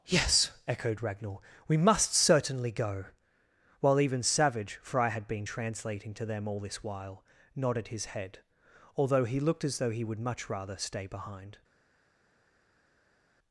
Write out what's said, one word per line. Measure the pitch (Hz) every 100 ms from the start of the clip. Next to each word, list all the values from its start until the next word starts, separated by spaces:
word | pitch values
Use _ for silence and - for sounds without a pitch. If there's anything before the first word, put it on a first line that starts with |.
"Yes," | - 175 - - - - -
echoed | 123 117 107
Ragnall, | 113 98 107 98 - - -
"we | 156
must | 190 208 -
certainly | - - 156 - 131 120
go," | 101 110 98 92 _ _ _ _ _ _ _
while | 139 139
even | 143 127
Savage, | 113 - 147 117 101 -
for | - 131
I | 117
had | 110 104
been | 107
translating | 104 - 113 110 113 104 110
to | 101 110
them | 107 104
all | 104
this | 101 -
while, | 110 98 98 95 _ _ _ 139
nodded | 127 120 -
his | 110
head | - 113 95 - _ _ _ - -
although | - 135 135
he | 113 135
looked | 151 160
as | 147 -
though | 123
he | 110
would | 113 110
much | 120 117 -
rather | 101 98 98
stay | - 107 95
behind. | 98 104 95 101 107 _ _ _ _ _ _ _ _ _ _ _ _ _ _ _ _ _ _ _